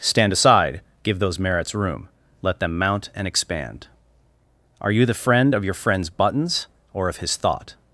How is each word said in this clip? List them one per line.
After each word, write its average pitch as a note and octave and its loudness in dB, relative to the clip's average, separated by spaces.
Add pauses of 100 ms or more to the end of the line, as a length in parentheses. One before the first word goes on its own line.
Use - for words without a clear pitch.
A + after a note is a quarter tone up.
Stand G#2 2
aside; F#2 4 (220)
give G2+ -2
those F#2 0
merits F2+ -2
room; F#2 -4 (320)
let F#2 -2
them E2+ -2
mount G2 -2
and G2 -6
expand. C#2 -6 (960)
Are G#2 0
you A2 4
the A#2 -2
friend B2+ 4
of G#2 0
your F#2+ -2
friend's F#2+ 0
buttons, B2 -2 (260)
or F#2 -2
of F2 -8
his - -6
thought? - -4 (200)